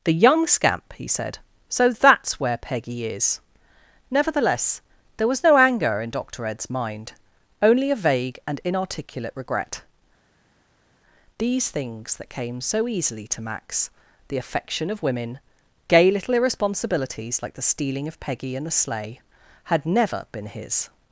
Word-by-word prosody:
"The 165 - +3
young 260 - +6
scamp!" 355 - +3
he - - -12
said. - - -1 0.3
"So 245 0 +4
that's 270 +4 +6
where 120 -4 -1
Peggy 120 -1 -7
is!" 110 -3 +1 0.7
Nevertheless, 290 +2 +1 0.4
there 220 - +1
was 260 +4 -1
no 315 -4 +8
anger 255 - +5
in 115 - -6
Doctor 115 0 -7
Ed's 110 +3 -6
mind, 110 -3 -6 0.5
only 250 +6 +5
a - - +3
vague 130 - 0
and 145 -1 -5
inarticulate 185 +1 -5
regret. - - -5 1.6
These 245 +2 0
things 120 -6 -5
that - - -15
came 125 -1 -8
so 220 - 0
easily 120 - -2
to 115 - -2
Max, 110 -1 -3 0.4
the - - -3
affection 160 +4 -4
of 215 -1 -6
women, 120 0 -4 0.5
gay 170 +2 +8
little 200 +5 -1
irresponsibilities 180 - -1
like - - -9
the 130 - +1
stealing 140 0 -1
of 160 - -12
Peggy 130 -1 -6
and 140 +4 -6
the 165 - -7
sleigh, 110 -3 0 0.4
had 165 -3 -1
never 210 +5 0
been 105 -2 -10
his. 105 - -2
155 Hz, 150 wpm, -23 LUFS, -, 1.6 s, no